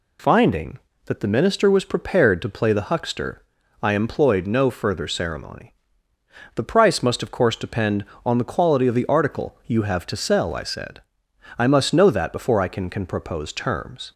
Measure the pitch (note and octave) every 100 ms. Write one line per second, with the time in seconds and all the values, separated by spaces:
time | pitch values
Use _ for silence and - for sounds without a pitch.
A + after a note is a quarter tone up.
0 | _ _ C#3 G3 G#3+ F#2 D2+ - _ _
1 | - - G#2+ A2 F#3+ - G3+ G3 - F3
2 | - F#3 B2 F2 G#2+ - A#2 G#2 F#2+ E3
3 | - - C2 - _ _ _ _ G#2+ G#2
4 | A2+ - C#3 F#2+ F2+ B2 C3+ - G#2+ E2
5 | - - F2 D2+ - - - _ _ _
6 | _ _ _ - - - A#2 A3+ G#3+ -
7 | B2 A#2 - - A#2+ - - - G#2+ G2+
8 | G2 - B2 A#2+ A2 - F3 C#3 B2+ A#2
9 | - D3 D3+ - A2+ _ - A2+ G#2 F2+
10 | - G#2 - G3+ F#2+ B1+ - - - -
11 | _ _ _ _ - - B2 C#3+ - D3+
12 | G3 G#2 D#2+ - - A2 F#2 - F2+ G#2
13 | F#2 F2 - E2 D2+ - - E2+ - B2+
14 | -